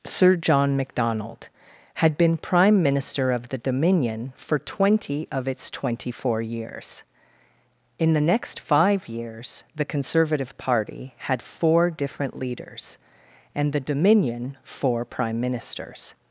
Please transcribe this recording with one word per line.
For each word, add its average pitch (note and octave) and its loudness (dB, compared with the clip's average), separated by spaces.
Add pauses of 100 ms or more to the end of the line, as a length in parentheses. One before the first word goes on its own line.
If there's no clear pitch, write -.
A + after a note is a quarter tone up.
Sir F#3 4
John C#3 2
Macdonald A#2 -2 (460)
had D#3+ 2
been E3 4
prime F#3+ 4
minister C#3 0
of A#2+ -2
the C3 -4
Dominion C3 0
for - -2
twenty F#3+ 0
of C3 -2
its - -6
twenty A#2+ -4
four A#2 -2
years. A2+ -8 (960)
In E3 4
the D3+ 2
next F3+ 0
five F#3 0
years A#2 -10 (120)
the A#2+ -2
Conservative D3 -2
party A#2 -2
had - -2
four E3+ 2
different C#3+ -4
leaders - -8 (560)
and D3 0
the D3 0
Dominion C#3 2
four A#2+ -2
prime A2+ -2
ministers. - -6 (160)